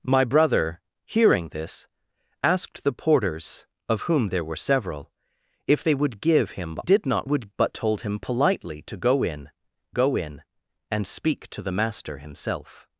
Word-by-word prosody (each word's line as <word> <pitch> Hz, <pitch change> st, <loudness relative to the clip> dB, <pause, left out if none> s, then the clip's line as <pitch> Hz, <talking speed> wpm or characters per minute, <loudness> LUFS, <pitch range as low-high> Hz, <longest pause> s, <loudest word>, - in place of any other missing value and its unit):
My 130 Hz, 0 st, +4 dB
brother, 120 Hz, -, +3 dB, 0.2 s
hearing 155 Hz, -, +4 dB
this, 80 Hz, +1 st, -4 dB, 0.6 s
asked 180 Hz, +1 st, +1 dB
the 140 Hz, -, +2 dB
porters, 95 Hz, -, +1 dB, 0.2 s
of 110 Hz, -2 st, 0 dB
whom 145 Hz, -, +1 dB
there 90 Hz, -2 st, -1 dB
were 80 Hz, 0 st, -6 dB
several, 95 Hz, -, 0 dB, 0.6 s
if 145 Hz, -, +3 dB
they 155 Hz, -, +4 dB
would 135 Hz, -7 st, -2 dB
give 160 Hz, -1 st, +3 dB
him 80 Hz, -4 st, -7 dB
did 195 Hz, +1 st, +4 dB
not 135 Hz, 0 st, -1 dB
would, 135 Hz, -7 st, -2 dB
but -, -, +1 dB
told 110 Hz, -2 st, -1 dB
him 105 Hz, 0 st, -4 dB
politely 120 Hz, -, 0 dB
to 105 Hz, -, -9 dB
go 125 Hz, +7 st, +2 dB
in 75 Hz, -4 st, -5 dB, 0.4 s
go 130 Hz, +3 st, +2 dB
in, 75 Hz, -4 st, -5 dB, 0.5 s
and 105 Hz, -2 st, -1 dB
speak 155 Hz, -, 0 dB
to -, -, -7 dB
the 95 Hz, -, -4 dB
master 105 Hz, -7 st, -1 dB
himself. 75 Hz, 0 st, -4 dB
110 Hz, 160 wpm, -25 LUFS, -, 0.6 s, My